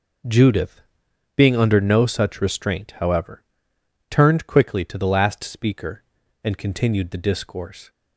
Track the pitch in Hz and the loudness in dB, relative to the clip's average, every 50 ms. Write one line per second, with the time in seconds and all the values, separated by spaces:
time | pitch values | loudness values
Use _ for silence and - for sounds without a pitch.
0 | _ _ _ _ - 123 110 117 131 131 104 92 - - _ _ _ _ _ _ | _ _ _ _ -10 0 4 6 6 6 4 2 -4 -6 _ _ _ _ _ _
1 | _ _ _ _ _ _ _ - 139 135 123 117 117 110 104 101 98 101 104 110 | _ _ _ _ _ _ _ 2 4 4 4 2 2 4 4 2 2 2 2 2
2 | 120 120 - - 107 98 - - 98 95 - - - 104 92 92 104 - - - | 2 0 0 -2 -4 -4 -2 -4 -6 -4 -4 -6 -6 -6 -6 -6 -10 -16 -10 -6
3 | 87 87 87 85 85 - - _ _ _ _ _ _ _ _ _ _ _ _ _ | -4 -2 -2 -2 -4 -8 -18 _ _ _ _ _ _ _ _ _ _ _ _ _
4 | _ _ - - 147 151 165 160 - - - 143 127 - - 98 87 - - 95 | _ _ 2 2 4 4 2 0 -4 2 2 2 2 2 -4 -6 -6 -6 -8 -4
5 | 98 95 95 95 98 104 - _ - - - _ - 107 98 - - 82 - - | -2 0 0 2 0 0 -2 _ -16 -18 -14 _ -6 -6 -6 -6 -10 -12 -12 -12
6 | _ _ _ _ _ _ _ _ - 113 98 - - 104 92 - 123 117 107 98 | _ _ _ _ _ _ _ _ -6 -6 -6 -4 -6 -8 -4 -2 -2 -2 0 -2
7 | 92 87 - 90 87 101 95 - - - - 90 87 - - - - _ _ _ | -4 -4 -8 -6 -4 -4 -4 -4 -8 -12 -12 -12 -12 -12 -16 -20 -20 _ _ _
8 | _ _ _ | _ _ _